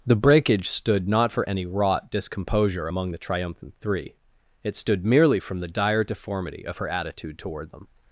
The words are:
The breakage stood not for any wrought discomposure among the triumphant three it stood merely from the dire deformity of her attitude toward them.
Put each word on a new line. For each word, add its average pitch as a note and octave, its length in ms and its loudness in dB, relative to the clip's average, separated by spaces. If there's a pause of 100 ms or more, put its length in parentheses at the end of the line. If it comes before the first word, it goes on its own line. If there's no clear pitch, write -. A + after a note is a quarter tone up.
The A#2+ 100 6
breakage A#2 520 4
stood G2 400 0
not A2 240 2
for - 160 -2
any F#2+ 180 -4
wrought F#2+ 440 0
discomposure G2 800 -2
among F2+ 260 -2
the E2+ 80 -6
triumphant F2+ 640 -6
three G2 340 -4 (500)
it G#2 120 -4
stood G2 300 0
merely B2+ 340 6
from F#2 200 -6
the F2 80 -6
dire G#2+ 360 0
deformity F#2+ 640 -6
of - 120 -8
her F#2+ 100 -6
attitude D#2+ 500 -6
toward D#2+ 340 -10
them. - 160 -20 (240)